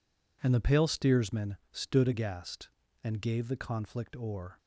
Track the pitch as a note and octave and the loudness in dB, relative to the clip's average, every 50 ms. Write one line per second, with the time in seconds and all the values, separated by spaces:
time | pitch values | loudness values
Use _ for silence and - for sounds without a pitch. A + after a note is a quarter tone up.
0 | _ _ _ _ _ _ _ _ - C3 B2 A#2+ - - C#3 D3 D#3+ D3+ - - | _ _ _ _ _ _ _ _ 2 2 2 4 4 4 6 6 4 2 0 0
1 | - C3+ B2+ B2 A2+ G2 - A2 G#2 G2+ G2+ - _ _ _ - - _ - C3+ | 4 4 4 4 2 0 -2 -4 -4 -6 -8 -10 _ _ _ -12 -8 _ 2 4
2 | B2+ B2 A#2 G#2 A2+ G2+ F#2 F2+ F#2 - - _ - _ _ _ _ _ _ _ | 4 4 0 -2 -4 -6 -6 -8 -12 -14 -14 _ -16 _ _ _ _ _ _ _
3 | - A2+ G#2+ G#2+ - A#2+ A2+ A#2 A#2+ A#2 C3 B2+ - - A#2+ A2 G#2 - - B2 | -6 -6 -6 -2 -2 -2 -2 -2 -2 -4 -6 -6 -4 -6 -6 -6 -6 -6 -8 -10
4 | A2+ _ - B2 A#2+ A2 G#2 F#2+ F2+ F2 - _ _ | -10 _ -10 -8 -8 -6 -6 -8 -10 -12 -14 _ _